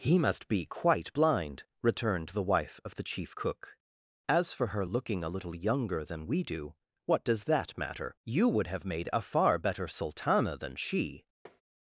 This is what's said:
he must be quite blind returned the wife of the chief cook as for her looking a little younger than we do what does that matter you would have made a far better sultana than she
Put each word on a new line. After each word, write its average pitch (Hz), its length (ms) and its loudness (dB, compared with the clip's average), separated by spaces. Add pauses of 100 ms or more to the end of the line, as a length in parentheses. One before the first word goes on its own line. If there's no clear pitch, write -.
he 170 160 4
must 113 300 2
be 95 180 0
quite - 480 0
blind 98 540 2 (160)
returned 101 480 2
the 95 180 -2
wife 87 380 2
of - 100 -12
the 104 80 -8
chief - 340 -6
cook - 440 -6 (500)
as 165 240 2
for 127 140 0
her 101 180 0
looking 95 400 0
a 80 60 -2
little 87 260 -4
younger 92 480 0
than 78 240 -6
we 165 160 0
do 76 320 -6 (300)
what - 180 2
does 113 220 2
that 147 320 -2
matter 71 480 -6
you 165 240 2
would 107 180 2
have 87 160 -4
made 85 300 -4
a 113 80 0
far 147 360 2
better 90 300 -2
sultana 98 720 0
than 67 180 -8
she 80 520 -4 (600)